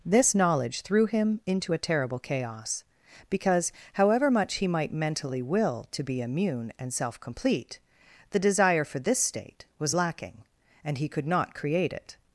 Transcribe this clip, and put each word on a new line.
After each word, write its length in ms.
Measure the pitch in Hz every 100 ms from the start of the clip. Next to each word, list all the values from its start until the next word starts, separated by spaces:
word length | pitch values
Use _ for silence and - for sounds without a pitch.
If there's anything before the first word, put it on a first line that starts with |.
This 280 | 170 220 262
knowledge 480 | 202 180 151 120 -
threw 260 | - 208 220
him 340 | 220 214 214 -
into 280 | 190 -
a 60 | 160
terrible 420 | - 156 127 127
chaos. 640 | - 135 120 110 107 - _ _ _ - -
Because, 420 | 190 196 180 170 - -
however 360 | - 202 233 285
much 260 | 233 185 -
he 120 | 190
might 260 | 170 151
mentally 480 | 156 156 156 139 131
will 460 | 123 196 202 117 117
to 120 | -
be 180 | 135 127
immune 500 | 120 143 202 123 113 -
and 160 | 127
self 260 | - 127 -
complete, 600 | - 117 269 170 - - _ _ - - _
the 100 | 202
desire 440 | 202 202 185 165
for 160 | 147 139
this 200 | 127 254
state 460 | - 110 - _ - _
was 160 | 151
lacking, 500 | 165 170 - 92 107 - _ _ _
and 140 | 151 135
he 100 | 147
could 180 | - 143
not 280 | 175 120
create 400 | - 147 170 170
it. 240 | - - - _